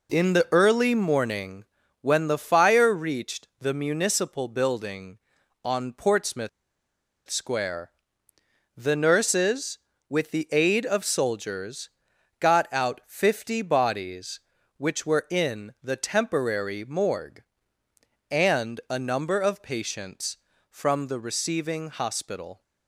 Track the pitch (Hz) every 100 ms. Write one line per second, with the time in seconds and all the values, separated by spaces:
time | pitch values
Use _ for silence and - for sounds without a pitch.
0 | _ 156 185 175 165 165 202 226 247 233
1 | 180 143 120 104 95 95 - _ _ _
2 | 127 156 156 151 - 170 185 226 233 185
3 | 160 131 113 - _ _ 131 139 147 151
4 | 196 - 185 - 123 113 131 120 104 98
5 | 95 95 _ _ _ _ 123 127 127 120
6 | 202 202 - - 113 _ _ _ _ _
7 | _ _ - - - 117 95 87 85 _
8 | _ _ _ _ _ _ _ - 127 147
9 | 156 180 226 185 185 262 - - _ _
10 | _ 147 156 160 151 151 165 214 220 202
11 | - - 131 110 107 95 98 139 - _
12 | _ _ _ _ 165 170 - 135 127 123
13 | _ - 196 214 - 226 190 143 123 104
14 | 92 92 92 - _ _ _ _ 147 160
15 | 156 151 - 180 156 107 104 _ 127 131
16 | - 208 226 151 123 104 101 101 117 160
17 | 196 104 76 - _ _ _ _ _ _
18 | _ _ _ 147 190 143 113 117 _ 131
19 | 127 131 160 196 196 196 - 123 107 -
20 | 98 - - - _ _ _ - 147 143
21 | 135 131 113 - - 165 156 160 156 -
22 | 117 - - 95 85 95 _ _